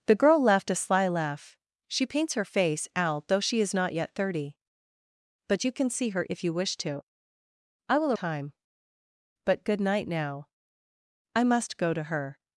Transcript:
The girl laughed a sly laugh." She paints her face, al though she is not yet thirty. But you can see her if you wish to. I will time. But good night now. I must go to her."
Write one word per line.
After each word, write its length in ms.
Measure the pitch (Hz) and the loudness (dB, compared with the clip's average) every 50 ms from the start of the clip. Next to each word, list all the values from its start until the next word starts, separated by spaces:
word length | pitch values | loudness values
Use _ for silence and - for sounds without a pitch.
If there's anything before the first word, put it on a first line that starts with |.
| _ | _
The 80 | - 220 | 4 4
girl 260 | 208 269 294 330 311 | 6 8 6 6 6
laughed 280 | 262 220 196 196 - - | 6 4 4 4 2 -2
a 60 | 185 | -4
sly 320 | - - - 190 190 196 | -4 0 0 2 2 2
laugh." 500 | 185 175 170 156 147 147 147 - - - _ _ _ _ _ _ | 2 0 -2 -2 -4 -6 -8 -12 -20 -20 _ _ _ _ _ _
She 180 | _ - - 262 | _ -4 -4 -4
paints 280 | - - 294 320 320 - | -2 -2 -4 -2 -2 -2
her 100 | - 196 | -4 -4
face, 420 | - - 202 185 165 151 151 - - _ | -2 0 0 2 2 0 -2 -6 -6 _
al 300 | 180 180 160 151 147 - | -2 0 0 -2 -4 0
though 120 | - 190 196 | 0 0 0
she 200 | 202 - 240 226 | 2 0 0 0
is 120 | 208 185 - | 0 0 0
not 200 | 190 185 180 - | -2 -2 -2 -2
yet 220 | 165 160 - _ | -4 -6 -4 _
thirty. 420 | - 196 196 180 156 143 143 - _ _ _ _ _ _ _ _ _ _ _ _ _ _ _ _ _ _ | -4 -4 -2 -2 -4 -6 -6 -12 _ _ _ _ _ _ _ _ _ _ _ _ _ _ _ _ _ _
But 160 | - 202 190 - | -2 -2 0 0
you 80 | 254 | -4
can 180 | 247 - 269 247 | 0 0 -2 -2
see 200 | - - 254 226 | 0 -2 -4 -2
her 160 | 185 185 - - | -2 -2 -4 -4
if 140 | 175 - - | -6 -4 -2
you 100 | 170 160 | -2 -2
wish 220 | 175 190 196 - | -2 -2 -4 -4
to. 260 | - - 160 143 143 - _ _ _ _ _ _ _ _ _ _ _ _ _ _ _ _ | -6 -6 -6 -6 -8 -10 _ _ _ _ _ _ _ _ _ _ _ _ _ _ _ _
I 100 | - 247 | 0 0
will 160 | 302 320 294 | 0 2 0
time. 420 | 240 - - 170 156 147 139 143 _ _ _ _ _ _ _ _ _ _ _ _ _ _ _ _ _ _ _ | -2 -2 -2 -4 -4 -4 -6 -10 _ _ _ _ _ _ _ _ _ _ _ _ _ _ _ _ _ _ _
But 200 | - 190 - _ | 0 0 0 _
good 140 | - 208 202 | -4 -2 0
night 280 | 202 190 202 208 - | 0 0 0 -2 -2
now. 420 | - 170 160 151 143 139 143 147 _ _ _ _ _ _ _ _ _ _ _ _ _ _ _ _ _ _ | -4 -4 -4 -4 -4 -6 -10 -12 _ _ _ _ _ _ _ _ _ _ _ _ _ _ _ _ _ _
I 80 | 226 247 | 0 2
must 340 | 247 240 240 233 - - | 4 2 0 0 -4 -4
go 160 | - 180 165 165 | -2 -2 0 0
to 120 | 160 151 | -2 -4
her." 340 | 151 170 147 139 135 143 _ _ _ _ | -4 -4 -4 -4 -6 -10 _ _ _ _